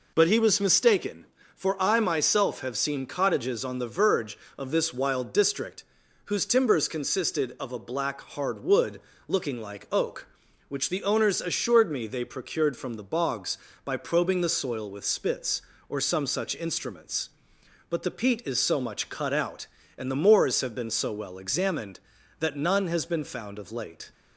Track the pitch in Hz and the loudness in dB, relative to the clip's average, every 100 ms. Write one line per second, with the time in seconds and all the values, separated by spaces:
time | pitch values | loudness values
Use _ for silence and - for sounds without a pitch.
0 | _ - 165 226 220 - 196 - 240 202 | _ 4 6 6 4 4 2 4 6 4
1 | 113 82 - _ - _ 190 190 190 226 | 0 -8 -20 _ -20 _ -2 2 2 4
2 | 202 160 143 208 190 - 131 117 151 143 | 2 2 2 4 2 0 -6 -2 -2 -2
3 | 131 - 190 160 123 117 127 127 123 127 | -4 0 2 2 0 -4 -4 -4 -4 2
4 | 214 156 107 - - - 131 160 156 123 | 4 4 -2 -12 -16 -10 -2 0 0 0
5 | 135 131 120 196 202 - 98 - _ _ | 0 0 0 2 2 0 -8 -10 _ _
6 | _ _ - 202 - 240 254 175 - 156 | _ _ -4 -4 2 2 6 4 2 -4
7 | 139 196 165 156 127 - 131 123 - 135 | -2 -2 -2 -2 -4 -4 -8 -8 -6 -4
8 | 139 135 - - 139 107 131 196 113 - | -4 -6 -12 -4 -4 -2 4 4 4 -4
9 | - _ - 180 156 120 104 104 - 202 | -18 _ -4 -2 -2 -6 -8 -10 -2 0
10 | 117 - - _ _ _ _ 139 - 190 | 0 -4 -16 _ _ _ _ -6 -4 -2
11 | 196 214 214 - 175 - - 233 202 139 | 2 4 2 2 -2 -4 4 4 4 0
12 | 110 123 120 131 - 156 151 139 131 110 | -4 -4 -4 -6 -6 0 0 0 -8 -8
13 | 101 165 160 113 92 - - - - 131 | -4 0 0 -2 -6 -10 -12 -12 -6 -6
14 | - 170 175 185 170 - 131 113 107 98 | 2 2 4 2 0 0 -2 -4 -4 -6
15 | - - 190 139 - - - - _ 143 | -6 -2 -2 -2 -4 -6 -8 -20 _ -4
16 | - 160 139 139 117 - 165 - 127 92 | 0 0 0 -2 -4 -4 -4 -4 -6 -10
17 | - - - _ _ _ _ - _ 170 | -8 -6 -8 _ _ _ _ -20 _ -2
18 | 180 180 254 233 - 123 - 151 123 104 | -2 0 0 0 -2 -2 0 0 -2 -4
19 | - - 139 147 120 85 - _ _ - | -8 -4 -2 0 -2 -6 -16 _ _ -8
20 | 131 135 185 214 147 - 127 117 113 - | -4 2 6 8 6 2 -2 -4 -4 -2
21 | 127 104 98 92 95 139 196 156 101 92 | -4 -4 -8 -8 -4 -2 0 -2 -6 -12
22 | _ _ _ _ 156 143 160 196 180 165 | _ _ _ _ -4 -2 0 2 2 -2
23 | - 170 147 123 104 101 95 117 92 82 | -2 -4 -4 -8 -8 -10 -8 -6 -6 -10
24 | - _ _ | -20 _ _